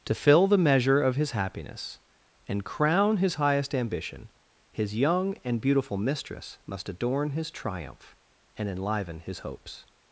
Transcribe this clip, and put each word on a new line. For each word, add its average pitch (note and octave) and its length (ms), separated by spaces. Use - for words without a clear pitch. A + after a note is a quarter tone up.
To B2+ 100
fill E3 320
the G3 100
measure C#3 420
of C3 160
his D3 160
happiness, - 720
and G2+ 160
crown F#3+ 540
his F3+ 160
highest C#3+ 400
ambition, G2 560
his G#2 240
young F3+ 380
and A#2+ 160
beautiful C3 380
mistress - 680
must F#2+ 220
adorn B2+ 420
his D#3 200
triumph, - 680
and G#2 120
enliven F#2+ 500
his F2+ 220
hopes. - 460